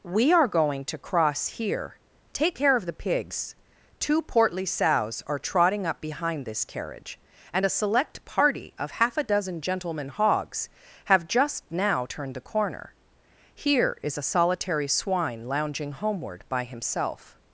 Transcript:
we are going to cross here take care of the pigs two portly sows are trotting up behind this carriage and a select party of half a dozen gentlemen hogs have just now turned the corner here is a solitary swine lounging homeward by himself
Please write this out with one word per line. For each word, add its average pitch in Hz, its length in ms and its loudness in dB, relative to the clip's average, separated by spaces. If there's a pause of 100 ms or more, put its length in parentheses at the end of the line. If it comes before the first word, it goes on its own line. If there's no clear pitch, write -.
we 220 300 4
are 320 140 6
going 147 380 2
to - 120 -6
cross 156 520 0
here 135 500 -4 (340)
take 339 240 0
care 269 220 4
of 185 100 -2
the 170 60 -4
pigs - 640 -4 (420)
two 311 240 2
portly 190 420 2
sows 135 640 0
are 143 140 -2
trotting 190 440 2
up 165 140 -2
behind 156 460 -4
this 110 180 -6
carriage 73 560 -8 (340)
and 190 140 0
a 185 60 2
select 220 560 -2
party 226 500 0
of 147 140 -6
half - 260 2
a 302 60 0
dozen 190 400 0
gentlemen 170 460 -4
hogs 143 600 0 (380)
have 180 200 4
just 269 440 0
now 170 340 0
turned 135 320 -6
the 127 60 -6
corner - 560 -6 (580)
here 254 480 2
is 147 160 -4
a 143 40 -6
solitary 170 680 0
swine 139 560 -2
lounging 143 480 -4
homeward 147 560 -6
by 123 160 -2
himself 120 720 -6 (160)